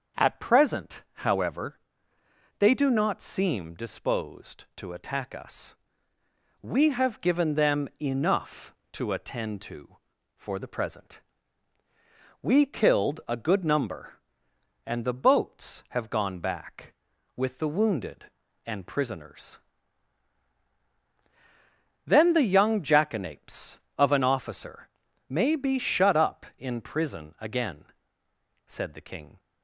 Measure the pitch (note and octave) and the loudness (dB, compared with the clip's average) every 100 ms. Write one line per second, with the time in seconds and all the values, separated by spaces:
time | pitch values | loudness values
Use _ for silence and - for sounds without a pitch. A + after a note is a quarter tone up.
0 | _ - C3 - - B3 C#4+ A#2 D2+ - | _ 0 0 0 4 4 6 0 -6 -18
1 | _ - A#2+ F#2+ F2+ D#2+ A#2+ _ _ _ | _ -4 0 0 0 -4 -10 _ _ _
2 | _ _ _ _ _ _ G#3 C4 C#4 A3+ | _ _ _ _ _ _ 4 4 2 2
3 | G#3+ - - - G3 A2+ E2 E2 A2+ - | 0 -4 -6 -2 0 -2 -6 -10 -10 -6
4 | C3 G#2 D2+ D#2 - - - - F#2 F2 | 0 0 -2 -12 -18 -20 -20 -14 -10 -10
5 | - C3+ B2+ C#2 - - - _ _ _ | -6 -6 -6 -12 -14 -18 -20 _ _ _
6 | _ _ _ _ _ _ G#2+ G3+ D#4 A#3+ | _ _ _ _ _ _ -4 2 2 2
7 | B3+ - F3+ E3+ E3 D3 D3+ D3 C#3+ _ | -2 0 -2 0 0 2 2 2 -4 _
8 | D3 C3+ E3 C#3 - - - _ _ - | -2 0 2 0 -2 -18 -20 _ _ -6
9 | A2+ F#2+ - B2 A2 G2+ - D#2+ C#2+ - | -2 -2 -4 -6 -4 -6 -8 -14 -14 -20
10 | _ _ _ _ - F#2+ A#2+ - F2+ - | _ _ _ _ -6 -6 -6 -4 -4 -4
11 | _ - _ _ _ _ _ _ _ _ | _ -20 _ _ _ _ _ _ _ _
12 | _ _ - _ D3 C4+ C#4 - G3+ A2 | _ _ -20 _ 2 4 4 4 4 6
13 | G#2 D#3+ - A#2+ A#2+ G3 E3+ D3+ G#2+ D2+ | 2 -2 -6 -4 2 2 2 0 0 -6
14 | - - _ _ _ _ _ _ - A#2+ | -12 -20 _ _ _ _ _ _ -6 -4
15 | A#2 B2+ A#3+ C#4 - _ - - _ B2 | -4 2 4 4 0 _ -16 -16 _ -6
16 | A2+ A2 G2 F#2 F#2+ E2+ D#2+ - - _ | -2 -2 -2 -2 -4 -4 -10 -18 -20 _
17 | _ _ _ - B2+ - D3+ D#3+ A3 D3+ | _ _ _ -4 -4 -2 -4 0 0 0
18 | F2 C#2+ - _ _ _ - G#2 F2+ - | -4 -10 -20 _ _ _ -8 -8 -4 -4
19 | B2 F2+ D2 - - - _ _ _ _ | -4 -6 -12 -18 -20 -20 _ _ _ _
20 | _ _ _ _ _ _ _ _ _ _ | _ _ _ _ _ _ _ _ _ _
21 | _ _ _ _ _ _ _ _ _ _ | _ _ _ _ _ _ _ _ _ _
22 | - A3+ F4 D#4+ A3+ F#3+ G#3+ G#3+ D3 D3 | 4 6 8 4 6 4 4 0 4 4
23 | D3+ G#2+ F2 D2 - - - - _ - | 4 -4 -6 -10 -16 -14 -14 -18 _ 0
24 | C#3 C#3 C3 C3+ - G2 F2 D#2 - _ | 2 4 2 0 -2 -12 -14 -16 -20 _
25 | _ _ _ C#3 C4 D#4 C4+ C4 - - | _ _ _ -2 0 0 -2 -2 -2 2
26 | G3 D#3 C#3 - - _ B2+ A#2+ - D3+ | 2 4 0 -2 -20 _ -6 -6 -4 -4
27 | D#3 F#2 D#2 - A2 A#2+ A2 D2+ - _ | -4 -6 -12 -12 -6 -4 -4 -6 -18 _
28 | _ _ _ _ _ _ _ - F2+ D2+ | _ _ _ _ _ _ _ -8 -8 -8
29 | - F2 D2 - _ _ | -14 -14 -14 -20 _ _